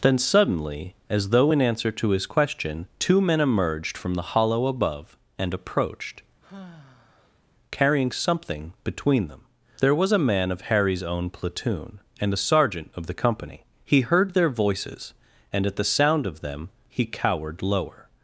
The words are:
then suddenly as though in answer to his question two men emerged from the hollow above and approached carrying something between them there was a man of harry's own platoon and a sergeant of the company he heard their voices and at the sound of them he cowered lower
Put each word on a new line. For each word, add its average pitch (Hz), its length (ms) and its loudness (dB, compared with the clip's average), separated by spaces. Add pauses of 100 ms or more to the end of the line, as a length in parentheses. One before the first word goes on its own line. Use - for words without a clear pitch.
then 131 160 4
suddenly 90 760 0 (140)
as 101 200 0
though 127 220 6
in 151 100 4
answer 117 320 0
to 107 180 -2
his 95 160 2
question 85 600 -2 (120)
two 185 220 4
men 170 200 2
emerged 92 580 0
from 92 160 -4
the 87 160 -4
hollow 113 360 2
above 92 520 -4 (200)
and 92 140 -2
approached - 720 -6 (1500)
carrying 139 400 2
something 82 600 -4 (100)
between 117 440 0
them 69 140 -16 (380)
there 139 160 4
was 185 160 0
a 208 80 2
man 98 320 2
of 90 100 -4
harry's 98 420 0
own 87 260 -2
platoon 87 680 -6 (200)
and 104 140 0
a 95 100 -4
sergeant 107 520 0
of 85 120 -8
the 87 60 -6
company 104 500 -4 (220)
he 139 160 4
heard 180 300 2
their 175 200 2
voices 104 680 -2 (380)
and 98 140 0
at 98 100 -2
the 101 80 -2
sound 147 420 2
of 80 140 -8
them 76 300 -8 (180)
he 117 180 -2
cowered 82 560 -2
lower 95 460 -2 (140)